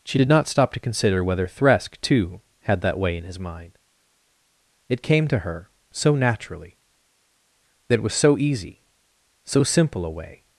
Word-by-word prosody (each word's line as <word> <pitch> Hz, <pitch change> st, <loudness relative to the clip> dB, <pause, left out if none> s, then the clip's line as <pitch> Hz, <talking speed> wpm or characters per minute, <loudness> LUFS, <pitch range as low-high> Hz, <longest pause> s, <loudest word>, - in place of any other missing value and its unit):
She 135 Hz, -, -2 dB
did 135 Hz, -1 st, +3 dB
not 155 Hz, 0 st, +5 dB
stop 135 Hz, -3 st, +2 dB
to 125 Hz, -, -7 dB
consider 105 Hz, -6 st, 0 dB
whether 95 Hz, 0 st, -2 dB
Thresk, 135 Hz, +7 st, +2 dB
too, 100 Hz, -, 0 dB, 0.2 s
had 100 Hz, -4 st, -1 dB
that 95 Hz, -, -2 dB
way 85 Hz, -3 st, -2 dB
in 85 Hz, -, -10 dB
his 90 Hz, +1 st, -14 dB
mind. 85 Hz, -1 st, -13 dB, 1.1 s
It 125 Hz, 0 st, -3 dB
came 155 Hz, -1 st, +3 dB
to 135 Hz, -, 0 dB
her 85 Hz, 0 st, -10 dB, 0.2 s
so 150 Hz, -1 st, +2 dB
naturally; 125 Hz, -5 st, -3 dB, 1.1 s
that 120 Hz, -2 st, +3 dB
it -, -, -8 dB
was 110 Hz, -, -3 dB
so 145 Hz, -2 st, +5 dB
easy, 140 Hz, -2 st, -4 dB, 0.6 s
so 140 Hz, +1 st, +2 dB
simple 140 Hz, -, +1 dB
a -, -, -7 dB
way. 80 Hz, -2 st, -14 dB
110 Hz, 170 wpm, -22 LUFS, 90-140 Hz, 1.1 s, not